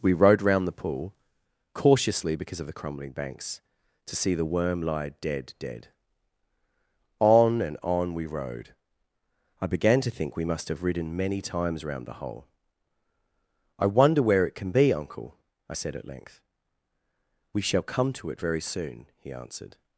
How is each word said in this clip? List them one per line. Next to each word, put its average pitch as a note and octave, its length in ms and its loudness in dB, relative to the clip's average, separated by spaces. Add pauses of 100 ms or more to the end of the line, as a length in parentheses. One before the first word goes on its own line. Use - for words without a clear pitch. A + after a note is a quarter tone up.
We F#2+ 120 4
rode G2 280 8
round G2 260 4
the E2+ 120 -6
pool, D#2+ 340 -6 (600)
cautiously A2+ 640 2
because E2 240 -10
of D#2 60 -8
the D2 80 -12
crumbling C#2 380 -8
banks, C2+ 500 -10 (460)
to - 80 -12
see - 180 0
the E2 120 0
worm F2 360 0
lie D#2 280 -4 (120)
dead C#2+ 380 -6
dead. A#1 300 -12 (1300)
On A2+ 420 6
and D2+ 220 -4
on F2 320 -2
we E2 100 -4
rode. C2 480 -8 (880)
I F#2+ 60 -4
began G#2+ 340 4
to B2+ 80 -2
think D#2 260 -6
we E2 180 -2
must - 160 -6
have D#2+ 120 -4
ridden E2+ 340 -2
many F#2+ 240 -2
times E2+ 460 -4
round C2+ 220 -6
the A#1 120 -14
hole. B1 280 -10 (1300)
"I - 80 0
wonder C3+ 380 4
where G2 240 4
it - 80 -10
can F#2+ 160 -6
be, C3 200 6
uncle!" D2 460 -6 (320)
I D2+ 60 -8
said D2 240 -8
at - 100 -12
length. - 320 -16 (1120)
"We G#2 80 0
shall - 340 -2
come B2+ 180 0
to F2 160 -10
it C#2+ 100 -10
very E2 220 -2
soon," C2 460 -8 (100)
he C2+ 160 -14
answered. A#1 460 -14 (200)